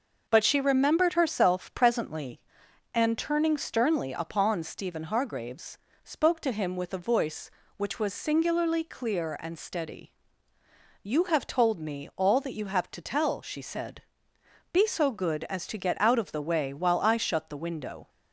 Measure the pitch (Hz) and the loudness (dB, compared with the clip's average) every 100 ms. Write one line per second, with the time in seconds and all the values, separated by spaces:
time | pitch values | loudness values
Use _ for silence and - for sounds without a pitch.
0 | _ _ _ 220 - 285 269 262 277 330 | _ _ _ 2 4 2 2 4 4 4
1 | 359 339 330 - 196 180 - - 240 233 | 2 2 0 4 4 4 -6 2 2 2
2 | - 156 131 - _ _ - _ _ 233 | -6 -6 -8 -12 _ _ -20 _ _ 0
3 | 226 226 - 302 311 302 - 226 262 311 | 0 0 0 2 2 0 0 2 2 2
4 | 135 - 165 208 202 196 160 - 190 165 | -2 -4 -2 0 2 0 -4 -6 -6 -6
5 | 160 220 262 135 117 127 - - _ _ | -2 -2 -2 -4 -6 -10 -14 -18 _ _
6 | - - 311 330 285 208 180 180 180 185 | -20 2 2 4 -2 0 -2 -2 -4 -4
7 | 202 233 156 - - _ _ _ 202 - | 2 2 2 -4 -16 _ _ _ -6 -2
8 | 208 - - 302 339 339 330 330 320 - | -4 -2 0 2 2 2 2 0 -4 -6
9 | 240 190 160 151 165 165 - 175 165 - | -2 0 -2 -4 -8 -10 -8 -6 -6 -10
10 | - _ _ _ _ _ _ _ - _ | -16 _ _ _ _ _ _ _ -20 _
11 | 196 269 370 311 - - 233 185 156 143 | -2 0 4 2 2 2 2 2 -4 -6
12 | 147 - 190 254 269 214 202 190 - - | -8 0 4 4 0 -6 -2 -2 -2 -12
13 | - 277 311 135 - - - - 117 - | -4 -2 0 -2 -8 -10 -8 -8 -8 -12
14 | _ _ _ _ _ - _ 359 427 - | _ _ _ _ _ -20 _ 2 2 2
15 | 285 208 180 156 - 185 - 196 180 - | 0 2 -2 -2 -4 -8 -6 -4 -2 2
16 | 220 247 190 151 147 165 135 139 180 175 | 2 2 0 -4 0 0 0 -2 0 2
17 | 214 226 - 165 - 147 165 165 127 82 | 2 0 0 -2 -4 -6 -4 -4 -6 -10
18 | - _ _ | -16 _ _